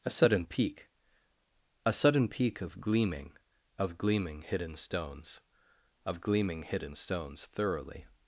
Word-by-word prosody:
A - - -2
sudden 105 -7 +7
peak - - -2 1.0
a - - +4
sudden 145 -4 +7
peak 120 +1 -1
of 90 - -9
gleaming 105 -10 0 0.4
of 95 -3 -3
gleaming 95 -8 0
hidden 80 0 -5
stones 80 -3 -3 0.6
of 85 -2 -5
gleaming 100 -6 0
hidden 75 -1 -5
stones 80 -4 -2
thoroughly. - - -4
90 Hz, 125 wpm, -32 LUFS, 80-105 Hz, 1.0 s, sudden